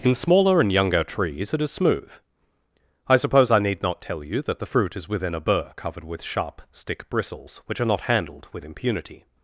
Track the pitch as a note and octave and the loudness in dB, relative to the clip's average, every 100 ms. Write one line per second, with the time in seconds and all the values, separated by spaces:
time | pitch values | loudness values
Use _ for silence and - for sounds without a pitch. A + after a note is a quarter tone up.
0 | B2+ B2+ - F#3 F#3+ F#3 G#2+ F#2+ G2 F2 | 2 2 4 6 6 4 4 4 4 2
1 | E2 - F2 D2 G#2 D3+ D3+ - F3+ D2+ | 0 -2 -4 -4 -4 -2 -4 0 2 0
2 | - - _ _ _ _ _ _ _ _ | -4 -20 _ _ _ _ _ _ _ _
3 | - C3 C3 C#3 B2+ A2 G2+ G2 F#2+ F2 | 4 4 6 4 6 4 2 0 -2 -4
4 | - E2+ D2+ A2 D3+ F2 G2+ B2+ F#2+ G2+ | -8 -8 -4 -4 -4 -6 0 0 0 -4
5 | - G#2 F2 E2 D#2+ F#2+ D2+ - F2+ E2+ | -6 -4 -2 -2 0 0 -2 -8 -8 -8
6 | D#2+ E2 - - D#2 - - - - F2 | -10 -10 -4 -4 -4 -10 -18 -14 -8 -8
7 | - A#2 - C2 C#2 - - G#2+ A2+ G#2 | -4 -4 -4 -10 -14 -18 -8 -2 0 0
8 | - A#2 F2 - - F2+ D2+ D2+ B2 G2 | 2 0 0 -12 -12 -12 -12 -6 -2 -2
9 | - D#2 _ _ | -6 -18 _ _